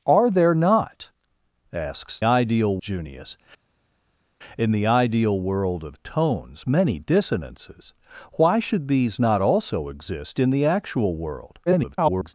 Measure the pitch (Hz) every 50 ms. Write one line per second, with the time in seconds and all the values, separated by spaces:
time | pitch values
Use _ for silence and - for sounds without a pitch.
0 | _ - 147 196 240 247 185 185 170 170 170 160 165 185 220 220 - - - _
1 | - - _ _ _ _ _ _ _ _ _ _ _ _ - 85 80 73 80 -
2 | - - - - 110 113 123 123 123 110 117 113 110 104 98 92 - - 98 90
3 | 80 69 67 64 - - - _ _ _ - _ _ _ _ _ _ _ _ _
4 | _ _ _ _ _ _ _ _ - - - - 117 110 110 104 104 110 117 123
5 | 123 120 107 113 113 107 101 95 92 95 98 98 98 92 90 85 78 76 71 _
6 | _ - - 156 160 156 120 - - - 69 - - 127 131 170 196 156 95 76
7 | - - 156 202 196 - - 92 76 67 67 - - - - - - - _ _
8 | _ _ - - - - - - 160 170 202 233 - - 226 185 143 135 139 131
9 | 123 117 101 - 120 113 107 98 95 110 160 208 - - - 87 73 71 69 73
10 | - - 90 73 - - - - 127 127 135 139 147 151 175 202 - - - 135
11 | 107 95 85 80 82 78 71 60 62 - - - _ 170 180 175 160 - - -
12 | 170 151 180 185 180 -